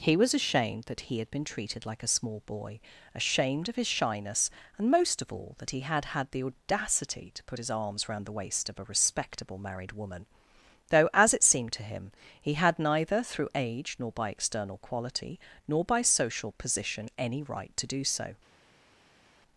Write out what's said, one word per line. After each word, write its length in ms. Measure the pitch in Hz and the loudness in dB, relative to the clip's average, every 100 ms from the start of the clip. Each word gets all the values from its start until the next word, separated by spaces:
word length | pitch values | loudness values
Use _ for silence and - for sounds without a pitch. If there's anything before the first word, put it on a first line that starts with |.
He 160 | - 160 | 4 6
was 160 | 254 | 6
ashamed 520 | 294 - 139 110 107 | 4 4 2 2 -4
that 160 | - 120 | -8 -10
he 180 | - 117 | -4 -4
had 100 | 110 | -2
been 140 | 143 | -4
treated 420 | 151 - 104 117 | -4 -6 -6 -6
like 160 | 110 110 | -8 -6
a 160 | 120 - | -2 0
small 240 | 117 107 - | -2 -6 -8
boy, 320 | 107 107 107 - - - | -8 -8 -10 -18 -20 -14
ashamed 560 | - - - 131 143 180 | -2 0 2 2 0 -2
of 60 | |
his 100 | 240 | -2
shyness, 640 | 233 - 123 104 101 107 - - - - | -2 2 0 0 -2 0 0 -2 -20 -2
and, 100 | 220 | 4
most 320 | 339 349 - | 4 4 0
of 100 | - | -4
all, 240 | 98 - - | -8 -10 -10
that 100 | 117 | -6
he 120 | 131 | -6
had 240 | 135 143 | 0 -2
had 260 | - 147 135 | 0 -4 -2
the 100 | 135 | -4
audacity 880 | 131 - - 208 214 - - - 90 | -4 -6 -2 -2 2 0 0 -8 -10
to 80 | - | -16
put 160 | - 123 | -10 -8
his 120 | 117 | -4
arms 380 | 110 104 101 - | -2 -2 -4 -4
round 180 | 107 | -4
the 60 | 101 | -6
waist 380 | 107 98 - - | -6 -4 -4 -4
of 100 | 101 | -8
a 60 | |
respectable 760 | 98 98 - - 135 - - 95 | -4 2 2 0 -6 -10 -10 -8
married 320 | 101 95 95 | -8 -8 -10
woman, 360 | 104 101 90 - _ _ - - - _ | -8 -8 -10 -14 _ _ -20 -20 -20 _
though, 200 | 160 160 | 6 8
as 200 | 190 214 | 8 6
it 100 | - | 8
seemed 300 | - 139 117 | 4 4 0
to 100 | - | -6
him, 300 | 110 98 98 - - - | -6 -8 -10 -16 -20 -6
he 120 | - | -2
had 260 | 147 175 165 | 4 4 4
neither 440 | 151 156 160 208 | 2 2 2 0
through 260 | 247 - 139 | 0 -4 -2
age 420 | 139 120 117 160 - | -2 -2 -4 -8 -6
nor 140 | 120 | -6
by 160 | 113 107 | -2 -4
external 500 | - - 113 101 98 | -2 -2 -2 -4 -8
quality, 560 | - 123 123 - 123 165 - - - | -6 -4 -4 -6 -6 -12 -16 -14 0
nor 160 | 151 | 0
by 200 | 175 240 | 2 2
social 480 | 240 - 120 - 110 | 4 4 2 0 -8
position 580 | - 127 - 101 - 110 - | -8 -4 -2 -2 -6 -8 -4
any 240 | 123 131 | -2 -2
right 340 | 139 98 98 | -4 -8 -6
to 120 | - 120 | -8 -4
do 160 | 135 | -2
so. 320 | 139 - 110 - _ _ _ _ _ _ _ _ _ _ _ | -2 -2 -4 -10 _ _ _ _ _ _ _ _ _ _ _